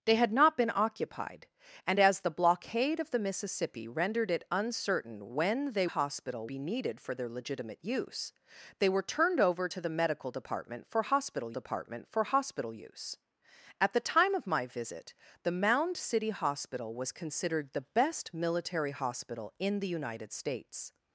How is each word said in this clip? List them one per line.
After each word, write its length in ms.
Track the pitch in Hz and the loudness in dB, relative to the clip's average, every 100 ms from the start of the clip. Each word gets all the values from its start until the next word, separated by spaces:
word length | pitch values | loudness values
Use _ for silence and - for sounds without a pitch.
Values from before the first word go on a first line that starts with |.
They 100 | - | 4
had 180 | 226 233 | 4 6
not 240 | 233 311 311 | 6 6 6
been 140 | 226 | 0
occupied, 720 | - 220 - 156 - 101 82 - _ - - | 2 0 0 -6 -4 -8 -8 -20 _ -20 -6
and 140 | - 190 | 0 6
as 220 | 196 190 | 6 6
the 100 | 180 | -2
blockade 680 | 156 170 175 - 233 277 320 | 4 4 4 0 0 0 0
of 120 | 311 | -2
the 80 | 240 | 0
Mississippi 680 | 196 190 196 - 180 117 113 | 0 -4 -6 -4 -4 -4 -6
rendered 440 | 143 190 226 208 | -2 0 0 0
it 160 | 170 - | 0 0
uncertain 840 | 185 220 233 - 180 117 107 104 | -2 0 -2 0 -2 -2 -12 -6
when 360 | 127 175 247 285 | 0 2 0 -2
they 140 | 202 | 0
hospital 640 | 180 170 143 - - 117 113 | 0 2 0 -2 -8 -6 -6
be 120 | 135 | -6
needed 400 | 143 247 156 113 | -4 -2 -2 -4
for 160 | - | -6
their 140 | 127 123 | -4 -4
legitimate 500 | 120 120 131 113 104 | -6 -6 -6 -6 -8
use, 520 | 190 254 - - - _ _ - - - | -4 -4 -4 -8 -10 _ _ -20 -20 0
they 80 | 196 | 2
were 140 | 190 | 2
turned 360 | - - 349 339 | -2 2 4 6
over 300 | 185 175 180 | 4 4 -4
to 160 | 185 | -4
the 80 | 165 | -4
medical 420 | 160 165 147 165 | 0 0 0 -4
department 560 | 131 - 101 - 117 - | -8 -4 -6 -4 -10 -2
for 140 | 226 | -2
hospital 500 | 214 277 - - 117 | 2 0 0 -6 -4
department 580 | 120 - 104 - 117 - | -6 -4 -4 -4 -10 -4
for 140 | 220 | -2
hospital 500 | 214 277 269 - 117 | 2 0 0 -6 -6
use. 440 | 113 80 - - - _ _ _ - - - | -8 -14 -14 -12 -14 _ _ _ -20 -20 0
At 140 | 196 | 2
the 80 | 240 | 2
time 320 | - 320 381 | 2 4 4
of 140 | 381 196 | 2 2
my 180 | 156 | 0
visit 480 | 123 123 117 82 - - - - | 0 -6 -6 -8 -14 -20 -20 -4
the 80 | 175 | -2
Mound 460 | 180 202 247 339 349 | 2 4 4 2 -4
City 340 | - 226 220 | -2 0 0
hospital 640 | 190 160 143 - 123 113 | 0 -2 -2 -6 -6 -6
was 160 | 117 131 | -4 -6
considered 640 | - 160 - 170 160 143 | -6 -6 -4 -2 -2 -2
the 100 | 143 | -6
best 500 | 131 220 294 - - | 0 2 2 0 -8
military 580 | 165 170 170 - 175 143 | -2 0 -2 -2 -2 -2
hospital 640 | 139 131 120 - 113 107 _ | -2 -4 -4 -8 -8 -8 _
in 220 | 190 202 | -2 -2
the 80 | 190 | -2
United 440 | 170 131 113 107 | -4 -4 -6 -10
States. 600 | - 147 120 - - - _ _ | -6 -4 -4 -6 -14 -14 _ _